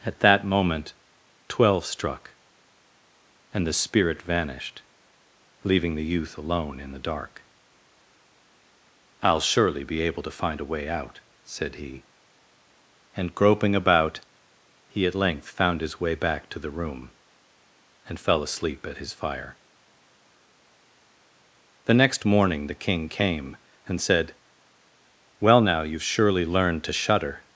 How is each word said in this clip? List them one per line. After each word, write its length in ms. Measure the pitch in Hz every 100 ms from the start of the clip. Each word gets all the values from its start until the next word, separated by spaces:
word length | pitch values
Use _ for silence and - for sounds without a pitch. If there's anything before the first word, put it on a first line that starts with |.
At 180 | - -
that 220 | 104 101
moment 500 | 101 98 90 78 73 _ _ _ _ _ _
twelve 380 | - 110 92
struck, 460 | - - 76 65 - _ _ _ _ _ _ _ _ _ _ _ _
and 140 | 104 82
the 60 |
spirit 460 | - - 110 87 78
vanished, 600 | - 85 76 65 - - _ _ _ _ _ _ _ _
leaving 300 | 101 95 82
the 120 | 78
youth 340 | 78 87 78 -
alone 400 | 76 87 76 67
in 120 | 69
the 140 | 69
dark. 400 | 73 76 - - _ _ _ _ _ _ _ _ _ _ _ _ _ _ _ _ _ _
"I'll 180 | 98 80
surely 440 | - - 101 71
be 180 | 65 80
able 220 | 82 80
to 140 | 76 -
find 220 | 87 73
a 60 |
way 240 | 71 78 73
out," 300 | 82 62 - _ _
said 300 | - - 73
he, 280 | 71 71 65 _ _ _ _ _ _ _ _ _ _ _
and 200 | - 87
groping 400 | - 104 104 104
about 460 | 98 92 85 80 - _ _ _ _ _ _ _
he 180 | 104
at 80 | 90
length 340 | 95 95 71 -
found 340 | - 90 85
his 180 | 80 -
way 160 | 85
back 340 | 82 85 73 -
to 100 | 69
the 120 | 73
room, 400 | 76 82 65 64 _ _ _ _ _ _ _ _ _ -
and 100 | -
fell 220 | - 82
asleep 460 | 73 - 82 69 -
at 100 | 69
his 160 | 67
fire. 420 | - 78 67 64 - _ _ _ _ _ _ _ _ _ _ _ _ _ _ _ _ _ _ _ _ _ _
The 80 | -
next 320 | 120 131 -
morning 400 | 104 104 98 76
the 160 | 73 -
King 260 | - 87 78
came, 480 | - 98 78 67 - _ _
and 160 | - 87
said: 320 | - 87 78 - _ _ _ _ _ _ _ _ _ _
"Well, 220 | 104 123
now 220 | 104 80
you've 340 | 78 80 - -
surely 280 | 104 92
learned 380 | 82 92 90 80
to 80 | -
shudder?" 520 | - - 104 73 - _